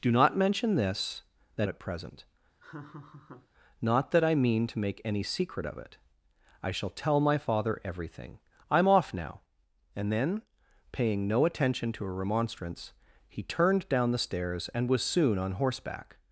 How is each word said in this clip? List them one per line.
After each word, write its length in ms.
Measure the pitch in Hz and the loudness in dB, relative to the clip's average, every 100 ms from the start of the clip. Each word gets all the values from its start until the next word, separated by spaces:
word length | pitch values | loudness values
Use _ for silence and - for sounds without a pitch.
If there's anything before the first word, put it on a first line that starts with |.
"Do 100 | 120 | 4
not 240 | 120 139 | 6 4
mention 400 | 190 196 196 226 | 4 0 2 0
this, 460 | 175 98 101 - - _ _ _ | 2 2 -2 -8 -10 _ _ _
that 140 | - 104 | -4 -4
at 120 | 87 | -2
present; 440 | - 85 80 - - _ _ _ - 151 139 151 143 143 - 131 _ _ _ _ | -8 -8 -10 -18 -20 _ _ _ -18 -16 -16 -18 -18 -20 -20 -20 _ _ _ _
not 300 | 113 120 - | 2 2 4
that 120 | 170 | 2
I 100 | 160 | 4
mean 320 | 156 123 110 117 | 4 4 4 0
to 120 | 113 | 0
make 220 | 101 - | -2 -2
any 180 | 113 104 | -2 -2
secret 440 | 98 - 180 - 76 | -2 -4 -4 -4 -6
of 120 | - | -8
it. 200 | - - _ _ _ _ _ _ | -16 -20 _ _ _ _ _ _
I 100 | 98 | -6
shall 180 | - 98 | -4 -6
tell 300 | - 156 147 | -4 2 4
my 180 | 147 147 | 4 2
father 440 | - 110 107 - | 0 0 0 -4
everything. 560 | 95 90 82 - 60 - _ _ _ | -6 -8 -8 -10 -16 -16 _ _ _
I'm 180 | 156 190 | 2 6
off 240 | 196 - | 4 4
now!" 300 | 87 80 - _ _ _ _ _ | -6 -6 -10 _ _ _ _ _
and 160 | 101 104 | -6 -2
then, 340 | 107 143 214 _ _ _ _ _ | 0 0 -2 _ _ _ _ _
paying 360 | - 117 104 98 | -2 0 0 0
no 160 | 110 | 2
attention 480 | 165 - 135 120 117 | 0 0 -2 0 -4
to 140 | 110 98 | -4 -6
her 80 | |
remonstrance, 800 | 92 95 110 117 - 85 85 - _ _ _ _ | -4 -2 0 -2 -4 -10 -10 -14 _ _ _ _
he 160 | - | -12
turned 460 | - - 175 196 - | -8 0 2 2 2
down 220 | 127 123 | 2 2
the 60 | 120 | 0
stairs 520 | - 90 90 90 - | -2 -4 -2 -4 -4
and 180 | 120 123 | -4 0
was 160 | 131 | 0
soon 340 | - 175 139 95 | 0 2 2 2
on 220 | 95 95 | 0 -2
horseback. 560 | 135 - - - - - _ | -2 -2 -10 -10 -14 -20 _